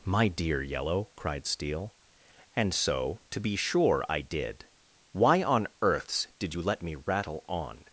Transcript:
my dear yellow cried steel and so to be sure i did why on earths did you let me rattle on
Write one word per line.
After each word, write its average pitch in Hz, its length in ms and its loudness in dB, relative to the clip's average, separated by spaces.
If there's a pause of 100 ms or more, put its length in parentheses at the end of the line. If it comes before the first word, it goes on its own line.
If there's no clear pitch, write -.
my 104 240 2
dear 80 360 0
yellow 71 520 -2
cried 73 300 -4
steel 80 480 -6 (600)
and 104 180 0
so 67 460 -2 (100)
to - 100 -6
be 104 160 -2
sure 104 540 2
i 76 120 -2
did 65 440 -6 (480)
why 143 300 4
on 113 240 2 (140)
earths - 460 2 (120)
did 85 160 -4
you 87 80 -4
let 98 200 0
me 80 140 -6
rattle 92 540 -4
on 76 440 -4